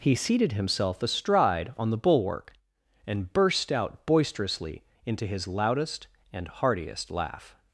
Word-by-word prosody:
He 135 -3 +4
seated 230 - +2
himself 95 -1 -1
astride 120 - +2
on 110 0 -1
the 110 - 0
bulwark, 145 +3 +2 0.5
and 100 -3 -5
burst 190 -5 +3
out 140 -4 -3
boisterously 105 - 0 0.2
into 110 -1 -4
his 100 -2 -5
loudest 120 +12 -1 0.3
and 90 -3 -8
heartiest 80 - -2
laugh. - - -7
110 Hz, 130 wpm, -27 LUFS, 95-150 Hz, 0.5 s, He